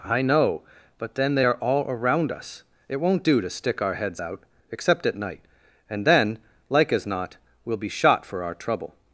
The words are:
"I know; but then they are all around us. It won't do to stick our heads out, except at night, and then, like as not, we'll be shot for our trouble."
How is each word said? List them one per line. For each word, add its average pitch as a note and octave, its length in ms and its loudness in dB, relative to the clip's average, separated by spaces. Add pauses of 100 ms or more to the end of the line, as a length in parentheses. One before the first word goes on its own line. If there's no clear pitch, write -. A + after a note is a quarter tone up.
"I A#2+ 200 0
know; C3 400 2 (340)
but A2+ 160 -10
then C#3 220 0
they C3+ 100 4
are B2 140 2
all C3+ 320 0
around C3 420 0
us. - 320 -12 (240)
It C#3 140 -4
won't F#3 240 0
do C#3+ 160 4
to F2+ 80 -6
stick - 320 -4
our G2 140 0
heads F#2+ 260 -6
out, F2 240 -8 (280)
except - 360 0
at A2+ 80 0
night, G2+ 260 -8 (480)
and G#2 180 -4
then, A#2 320 4 (300)
like D3 240 2
as G#2 140 -2
not, F#2 320 -6 (260)
we'll A2+ 140 -2
be G#2 100 -6
shot - 380 2
for F2+ 180 -8
our E2+ 120 -6
trouble." E2+ 420 -6 (160)